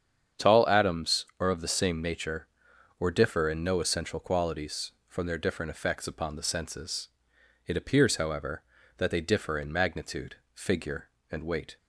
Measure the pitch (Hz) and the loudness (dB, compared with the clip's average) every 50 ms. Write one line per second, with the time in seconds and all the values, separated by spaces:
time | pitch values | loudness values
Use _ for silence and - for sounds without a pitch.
0 | _ _ _ _ _ _ _ - - 101 107 117 117 - 101 104 104 95 85 82 | _ _ _ _ _ _ _ 4 6 8 8 8 8 8 6 6 6 4 2 0
1 | 80 - - - - _ _ _ 92 92 92 85 82 87 - - 98 92 85 80 | -2 -2 -2 -2 -2 _ _ _ 0 0 0 0 -2 -2 0 2 2 2 0 0
2 | 80 85 82 - - 80 78 80 - _ _ _ _ _ - - - _ _ _ | -2 -4 -4 -4 -4 -6 -6 -6 -8 _ _ _ _ _ -20 -20 -20 _ _ _
3 | 92 90 85 - 113 - - 85 80 78 80 80 82 90 92 87 - - - 85 | -2 0 4 4 4 4 4 0 0 0 0 0 0 0 0 0 0 0 -2 -2
4 | 80 - - 80 - - 92 90 87 85 78 76 76 73 - - - - _ _ | -4 -4 -8 -8 -2 0 0 2 2 0 -2 -6 -6 -8 -8 -8 -8 -10 _ _
5 | _ _ - - 87 87 85 80 - 95 - - 85 78 - - - 107 - - | _ _ -6 -4 -4 -2 -4 -2 -2 -4 -4 -2 -8 -8 -8 -4 -4 -4 -4 -2
6 | - - - - 85 78 73 73 - - - 85 80 - - - 78 - - - | -6 -10 -6 -4 -6 -6 -4 -6 -6 -4 -4 -4 -6 -6 -10 -12 -8 -8 -8 -8
7 | - _ _ _ _ _ _ _ _ _ _ _ _ - 87 90 - - - 143 | -8 _ _ _ _ _ _ _ _ _ _ _ _ -4 -4 -4 -2 2 4 6
8 | 143 110 - - 80 78 78 73 71 69 78 - _ _ _ _ - - _ - | 6 6 4 0 -2 -4 -4 -4 -6 -8 -8 -8 _ _ _ _ -20 -20 _ -4
9 | 92 90 - 87 80 - 107 98 - - 78 73 71 71 76 87 92 85 - 80 | -2 0 0 -2 2 2 0 0 2 -4 -6 -4 -4 -4 0 0 0 0 -2 -6
10 | 73 - - 76 - - - - _ _ _ - - - 98 80 - 73 71 71 | -10 -6 -8 -8 -8 -10 -14 -20 _ _ _ -8 0 0 0 0 0 -6 -6 -8
11 | - _ _ _ _ _ 82 78 78 82 85 78 73 - - _ _ | -10 _ _ _ _ _ -10 -8 -4 -4 -4 -4 -4 -10 -20 _ _